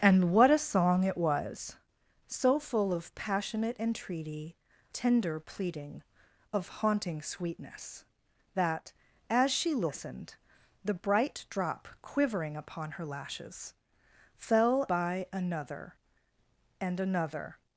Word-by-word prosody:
And 190 -3 +8
what 235 +7 +10
a 300 - +8
song 185 -11 +3
it 190 0 +1
was! 155 -4 -1 0.5
so 260 +1 +3
full 220 -10 0
of 170 -1 -5
passionate 220 +3 -2
entreaty, 165 -8 -5 0.4
tender 235 -10 +2
pleading, 155 -3 -7 0.5
of 200 -3 -1
haunting 205 -7 -1
sweetness, 170 +1 -8 0.5
that, 170 -4 -1 0.4
as 255 +4 +5
she 320 +5 +2
listened, 275 - -4 0.5
the 210 - +1
bright 205 +7 +1
drop - - -3
quivering 200 - -1
upon 155 +1 -8
her 170 +1 -8
lashes, 140 -2 -9 0.6
fell 235 +4 +4
by 180 +1 0
another, 175 -7 -5 0.8
and 180 0 -2
another. 170 -6 -2
190 Hz, 110 wpm, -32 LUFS, 165-225 Hz, 0.8 s, what